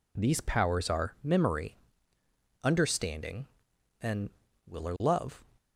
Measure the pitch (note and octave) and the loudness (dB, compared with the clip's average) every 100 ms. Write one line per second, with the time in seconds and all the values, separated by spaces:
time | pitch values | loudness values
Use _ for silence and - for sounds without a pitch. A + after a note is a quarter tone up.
0 | _ - A2 D#3+ - A#2+ F2+ F2 F2+ E2 | _ 0 2 2 0 2 2 2 0 -2
1 | E2 - C#3+ F3+ C3+ D#2 E2 - _ _ | -2 -6 0 4 4 0 -6 -12 _ _
2 | _ _ _ _ _ _ B2+ E3+ D#3 - | _ _ _ _ _ _ 2 2 2 0
3 | F2+ D#2 E2 F#2 C#3 _ _ _ _ _ | -2 -4 -8 -10 -12 _ _ _ _ _
4 | A2+ G#2 G2+ _ _ _ - E2+ E2 F2+ | -4 -2 -4 _ _ _ -14 -8 -6 0
5 | C3+ F3 - - - _ _ | 2 0 -2 -12 -20 _ _